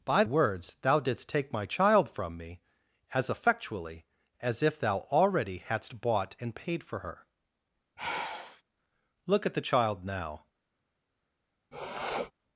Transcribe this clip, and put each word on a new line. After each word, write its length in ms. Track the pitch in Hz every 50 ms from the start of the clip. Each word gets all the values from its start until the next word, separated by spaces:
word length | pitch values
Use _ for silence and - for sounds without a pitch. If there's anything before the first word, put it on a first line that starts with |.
| _
By 200 | - 135 170
words 540 | 220 107 127 160 147 110 98 90 90 - - _
thou 180 | - 131 143 156
didst 280 | 123 135 120 - - -
take 240 | - 147 139 -
my 120 | - 107 104
child 440 | - - - 185 208 220 202 151 -
from 280 | - - 95 85 85
me 240 | 85 82 82 87 - _ _ _ _ _ _ _ _ _ _ -
as 160 | 131 127 -
effectually 760 | 117 - - 233 220 - - - 113 95 82 80 82 82 _ _ _ _ _ _ _ _
as 240 | - 123 113 -
if 160 | 151 151 151 -
thou 220 | - 110 101 95 - -
already 460 | 135 151 185 202 190 160 113 98 92 85
hadst 420 | - - 117 107 - - 127 107
bought 360 | - 120 113 101 95 - - -
and 160 | 120 120 110
paid 280 | - - 170 170 165
for 180 | - - - 98
her. 260 | - 87 80 - _ _ _ _ _ _ _ _ _ _ _ _ _ _ _ - - - - - - - - - - - - _ _ _ _ _ _ _ _ _ _ _ _ _ _
Look 200 | - 196 208 -
at 80 | - -
the 80 | 151
child 440 | 139 - - 127 117 110 104 92 90
now! 380 | 98 98 92 85 78 73 76 _ _ _ _ _ _ _ _ _ _ _ _ _ _ _ _ _ _ _ _ _ _ _ _ _ _ - - - - - - - - - - - - _ _ _ _ _